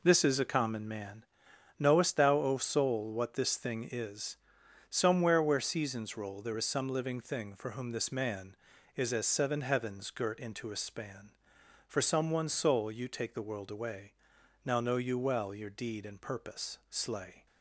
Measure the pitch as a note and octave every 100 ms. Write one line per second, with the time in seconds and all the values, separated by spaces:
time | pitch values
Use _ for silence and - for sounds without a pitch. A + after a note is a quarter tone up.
0 | E3+ E3+ D3 C3 B2+ C3 A2+ A2 G#2+ A2
1 | G2+ A2 _ _ _ - - _ C#3+ D#3+
2 | F3+ - C#3+ D3 C#3 C3 - D3+ C3+ A2+
3 | A2 A2 A#2+ - B2+ - B2 A2+ A#2+ A#2+
4 | A2 G#2 - - _ _ - - - -
5 | F3+ F3+ E3+ E3 D3+ C#3 - E3 D3 B2
6 | G#2+ - G2+ G2 A2+ A2 - C#3 C3 C3
7 | B2+ B2 - C3 G#2 G2 B2 A#2 A#2+ A2+
8 | - C3 C3 G2 F#2+ - _ - _ -
9 | A#2+ A#2 G#2 - C#3 D3 C3 C3+ A2 G2
10 | F#2 - A2+ A2+ B2 G#2 A2 G2+ - -
11 | G#2 G2 G2+ _ _ _ - - _ D3
12 | - D#3+ D#3+ D#3+ D#3 - D#3+ B2 G#2+ A2
13 | B2+ - A#2 - G#2+ G#2 G2 G#2 A#2 G2
14 | G#2 _ _ _ _ _ B2+ A#2+ A#2+ B2
15 | B2 B2 C3 B2 G2 G2+ G#2 G#2 A#2+ G#2+
16 | G#2 G2+ - B2+ - - - - _ -
17 | - G#2+ F2+ - _ _